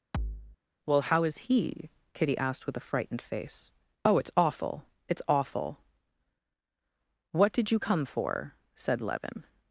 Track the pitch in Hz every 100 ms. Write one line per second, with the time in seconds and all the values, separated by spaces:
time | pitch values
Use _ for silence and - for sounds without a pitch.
0 | _ - - - - - _ _ - 143
1 | - 165 165 - - 254 - - - _
2 | _ - 147 - 135 131 - - - 131
3 | 98 120 - 110 - - - _ _ _
4 | 214 175 - - 165 - - - - _
5 | - 175 - 143 135 - - 156 _ _
6 | _ _ _ _ _ _ _ _ _ _
7 | _ _ _ 160 208 - 208 220 - 180
8 | 139 - 76 50 147 _ _ - - 123
9 | 107 57 - - - _ _